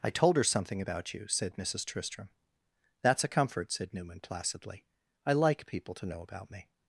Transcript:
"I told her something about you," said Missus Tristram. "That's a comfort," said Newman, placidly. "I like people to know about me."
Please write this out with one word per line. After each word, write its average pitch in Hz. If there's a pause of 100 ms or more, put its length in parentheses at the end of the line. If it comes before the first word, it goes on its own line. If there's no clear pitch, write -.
"I 110
told 165
her 127
something 98
about 87
you," 104
said -
Missus 95
Tristram. - (720)
"That's 131
a 143
comfort," 127
said 92
Newman, 87
placidly. - (400)
"I 143
like 151
people -
to -
know 85
about 95
me." 98 (200)